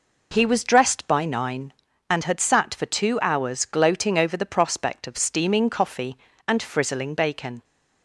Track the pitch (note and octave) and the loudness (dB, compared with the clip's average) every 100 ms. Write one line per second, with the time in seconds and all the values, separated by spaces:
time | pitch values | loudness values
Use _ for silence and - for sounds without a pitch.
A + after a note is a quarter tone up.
0 | _ _ _ G#3+ A3+ A#3+ - A#3+ C4 - | _ _ _ 0 2 0 4 4 4 -2
1 | - D3 E3 A#2+ B2+ B2+ C#3 _ _ _ | 0 0 0 -2 -4 -6 -10 _ _ _
2 | _ E3+ F3 F3 - A#3+ - - - - | _ -2 0 -2 2 2 2 -6 -6 -2
3 | G#3 A#3+ F3+ D3 B2+ B2+ - D#3+ D#3+ F#3 | 0 0 0 0 -2 -4 -4 2 2 2
4 | G#3+ F3 E3 F3+ G3 - E3+ - C3 - | 0 2 0 -2 -2 0 0 0 -4 -6
5 | - - - D#3+ F3 G#3+ A3+ - F#3 - | -12 -4 -2 0 0 2 0 0 -2 -2
6 | B2+ - _ _ - F#3 - - C3+ C3 | -8 -10 _ _ -2 -2 0 -2 -2 -2
7 | C#3 D3+ D#3 D3 B2+ A#2+ _ _ _ _ | -4 -2 -2 -2 -10 -10 _ _ _ _